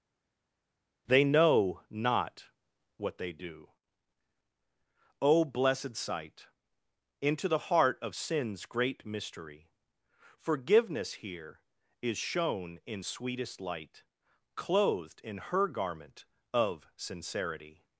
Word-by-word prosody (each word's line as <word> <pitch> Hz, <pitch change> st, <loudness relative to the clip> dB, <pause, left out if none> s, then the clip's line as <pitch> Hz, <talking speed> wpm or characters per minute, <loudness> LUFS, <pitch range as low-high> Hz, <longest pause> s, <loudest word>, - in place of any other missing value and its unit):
"They 130 Hz, +3 st, +8 dB
know 145 Hz, -, +5 dB
not 120 Hz, +3 st, -1 dB, 0.5 s
what -, -, -5 dB
they 90 Hz, -, -5 dB
do." 85 Hz, -1 st, -13 dB, 1.5 s
O 160 Hz, +3 st, +7 dB
blessed 130 Hz, -1 st, 0 dB
sight -, -, -6 dB, 0.7 s
Into 150 Hz, +5 st, +1 dB
the 160 Hz, +2 st, 0 dB
heart 160 Hz, -7 st, +6 dB
of -, -, -6 dB
sin's 120 Hz, -, -3 dB
great 125 Hz, +3 st, -2 dB
mystery. 85 Hz, -7 st, -9 dB, 0.7 s
Forgiveness 175 Hz, -, +2 dB
here 85 Hz, -7 st, -11 dB, 0.4 s
is 120 Hz, -3 st, -2 dB
shown 95 Hz, -, -2 dB
in 105 Hz, -5 st, -7 dB
sweetest 125 Hz, +3 st, -5 dB
light, 85 Hz, -5 st, -8 dB, 0.5 s
Clothed 170 Hz, -, +1 dB
in 105 Hz, -3 st, -9 dB
her 190 Hz, -, +1 dB
garment 90 Hz, -, -7 dB, 0.3 s
of -, -, +1 dB
sincerity. 80 Hz, -2 st, -6 dB
120 Hz, 95 wpm, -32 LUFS, 90-150 Hz, 1.5 s, They